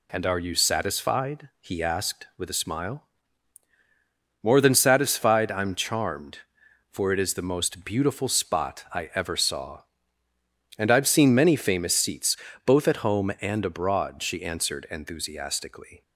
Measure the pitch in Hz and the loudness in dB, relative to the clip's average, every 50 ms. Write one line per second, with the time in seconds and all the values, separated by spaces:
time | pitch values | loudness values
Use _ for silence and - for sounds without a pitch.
0 | _ _ - 92 87 95 90 90 87 87 82 - - - 85 80 85 98 - - | _ _ -8 -4 -2 0 -2 -2 -2 -4 -2 -2 0 0 0 0 -2 -2 -4 -2
1 | - 123 117 120 131 139 147 147 147 139 _ _ _ - 95 82 80 82 82 90 | -2 -2 -2 -2 -4 -6 -10 -12 -16 -20 _ _ _ -10 -6 -4 -2 -2 -2 -2
2 | 95 - - _ - _ _ - 90 85 92 - - 92 80 80 87 98 131 147 | -4 -6 -8 _ -16 _ _ -12 -10 -6 -6 -6 -6 -6 -6 -6 -6 -8 -8 -10
3 | _ _ _ _ _ _ _ _ _ _ _ - _ _ _ _ _ _ _ _ | _ _ _ _ _ _ _ _ _ _ _ -20 _ _ _ _ _ _ _ _
4 | _ _ _ _ _ _ _ _ - 107 127 143 131 135 131 - - 139 127 135 | _ _ _ _ _ _ _ _ 2 6 6 8 8 6 6 6 6 6 6 4
5 | 139 - - - - 113 110 110 110 104 101 95 98 98 90 - - - 117 113 | 4 0 -2 2 4 4 4 4 2 0 -2 -4 -4 -4 -4 -6 -6 -4 -4 -2
6 | 110 90 76 73 73 71 - - - _ _ _ _ _ _ _ _ _ _ - | -2 -4 -4 -6 -12 -16 -18 -20 -20 _ _ _ _ _ _ _ _ _ _ -2
7 | 98 95 98 95 98 92 - - 90 92 90 90 85 - - 90 - - 101 123 | 0 0 2 0 0 -2 -2 -4 -4 -4 -4 -2 -4 -4 -6 -8 -12 -4 -2 0
8 | 143 143 127 - 135 120 - - - _ - 80 73 65 - - - - - 90 | 0 0 0 -2 -4 -2 -2 -2 0 _ -2 -2 -2 -4 -8 -14 -18 -8 -8 -8
9 | 80 78 - 95 87 - 82 - - - - 69 67 71 69 - _ _ _ _ | -8 -4 -4 -4 -4 -2 -2 -2 -2 -2 -2 -6 -8 -10 -14 -20 _ _ _ _
10 | _ _ _ _ _ _ _ _ _ _ _ _ _ _ - - 107 110 120 135 | _ _ _ _ _ _ _ _ _ _ _ _ _ _ -6 -2 4 4 4 4
11 | 139 - - 165 147 135 120 123 151 180 156 120 - - 95 90 87 85 - - | 4 4 4 6 6 6 6 6 6 4 4 2 0 0 0 0 0 -2 0 0
12 | - - 76 67 - - - - - - - - _ - 131 147 - 165 147 - | 0 -2 -6 -4 -4 -4 -4 -4 -8 -20 -20 -4 _ 4 4 6 4 2 -2 0
13 | - 110 104 101 98 98 98 - - 101 104 107 98 90 82 87 87 95 98 95 | 0 0 0 0 0 -2 -4 -4 -4 -4 -4 -2 -4 -4 -6 -4 -2 0 0 0
14 | 87 69 71 73 - - - 85 87 85 82 78 - - 73 69 - - 85 80 | -2 -4 -6 -8 -8 -6 -6 -6 -6 -8 -6 -4 -4 -6 -6 -10 -10 -12 -12 -12
15 | 76 - 85 78 - - 76 73 71 71 - - - - - - - - - - | -10 -12 -10 -10 -10 -10 -8 -10 -8 -8 -8 -8 -8 -12 -16 -18 -20 -20 -20 -20
16 | _ _ _ | _ _ _